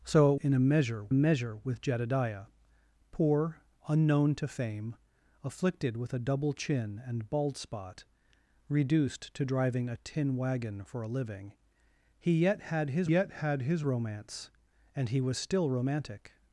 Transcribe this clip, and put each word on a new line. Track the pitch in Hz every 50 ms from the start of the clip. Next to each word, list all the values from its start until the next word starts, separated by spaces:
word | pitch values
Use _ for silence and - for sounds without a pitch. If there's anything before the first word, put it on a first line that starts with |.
| -
So | - - 160 147 143 143
it |
in | 139 - 143 139
a | 127
measure | 127 135 147 160 139 117 117 107 104 104
measure, | 131 135 147 160 165 127 123 117 107 107 -
with | 131 120 -
Jedediah; | - 147 123 117 120 117 131 135 127 113 104 98 98 - _ _ _ _ _ _ _ _ _ _ _ _ -
poor, | - 165 151 147 147 156 165 160 - _ _ _ _ -
unknown | - 151 156 160 151 147 147 147 151 143
to | - 156
fame, | 139 - - 127 110 107 104 107 113 117 _ _ _ _ _ _ _ _ _
afflicted | - 135 - - 180 185 180 _ - 123 110
with | 117 123 120 -
a | 123
double | 117 139 139 139 147 147 139
chin | - - - 151 127 113 104 101 104 131
and | 127 120 117 107 -
bald | 147 147 147 143 135
spot, | - - _ - 107 95 92 95 - - _ _ _ _ _ _ _ _ _ _ _ _
reduced | - 143 147 143 127 156 160 147 123 - - - - _
to | - 147
driving | 127 135 131 131 127 120 127 123 120
a | 117
tin | - _ - - 156 143 139 131
wagon | 127 127 131 131 123 117 110 101 101 98
for | - - 123
a | 113 110
living, | 120 135 131 107 104 95 95 101 - _ _ _ _ _ _ _ _ _ _ _ _ _
he | - 170 170 160
yet | 170 185 208 185
had | - - 165 156 151 143
his | 127 175 185 156
yet | 160 180 202 -
had | - - 156 151 147 139
his | 123 135 175 165
romance | 147 139 127 120 117 110 104 104 107 - - - - - _ _ _ _ _ _ _ _ _
and | 143 131
he | 107 120 135
was | 127 127 127
still | - - _ 190 190 175 139
romantic. | 131 123 123 135 147 151 127 - 104 101 _ - _ _ _ _